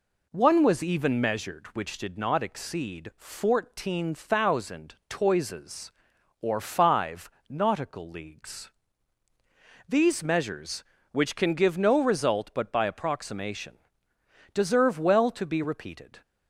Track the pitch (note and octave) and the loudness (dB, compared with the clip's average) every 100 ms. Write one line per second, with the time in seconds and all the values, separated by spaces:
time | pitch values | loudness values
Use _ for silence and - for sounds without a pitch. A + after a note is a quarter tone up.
0 | _ _ _ E3 C4 E4+ C#4+ F3 E3+ F3 | _ _ _ 4 6 8 6 4 0 0
1 | C#3+ A#2+ A#2 G#2+ - D2+ - A2+ G2+ - | 0 2 0 0 -6 -12 -10 -8 -8 -6
2 | G2+ F2+ G#2+ D#3 G#2+ - - E3+ B2 E2+ | -8 -4 -2 -2 -4 -10 -10 -8 -8 -10
3 | E2 _ - - G3+ A#3+ - - G3 F3 | -16 _ -20 -2 0 0 -2 -10 -6 -4
4 | E3 D#3 - G#3+ G#3+ C#3 G#2+ E2+ D#2 - | -4 -6 -2 0 0 0 -4 -14 -16 -20
5 | _ - G3 F#3 A#2+ E2+ C#2+ - - _ | _ -2 2 2 -2 -10 -14 -16 -16 _
6 | _ _ _ _ A#2 G#2+ - - E3+ B2+ | _ _ _ _ -4 -4 -2 4 4 4
7 | E2+ E2+ - _ _ D3 G#3+ G#3+ B2+ - | -2 -10 -18 _ _ -2 0 0 -6 -10
8 | E2+ E2+ D#2 D2+ - - - _ _ _ | -12 -12 -14 -18 -18 -16 -18 _ _ _
9 | _ _ _ _ _ _ _ - - C#4 | _ _ _ _ _ _ _ -20 -2 2
10 | E4+ - D#3 E3+ A#2+ D2+ D#2+ - _ _ | 2 2 0 0 -2 -8 -10 -12 _ _
11 | _ C3+ D3 - F3+ D#3+ F#3 E3+ G3+ C#4+ | _ 0 0 0 0 4 2 4 4 4
12 | B3+ F3 C3+ G#2 - - A2+ A#2+ G#2+ - | 2 2 2 0 -2 -6 -2 0 0 -2
13 | D#3+ D3 - G2+ G2+ G2+ - _ _ _ | -6 -4 -6 -8 -6 -8 -12 _ _ _
14 | _ _ _ _ - - F#3+ B3 B3+ D#3 | _ _ _ _ -6 -2 2 4 4 2
15 | E3 G#3 A#3+ - E3+ D#3+ D3+ D3+ F#2+ D#2+ | 4 4 4 -2 -4 -2 -4 -6 -10 -14
16 | C2 - _ _ | -18 -20 _ _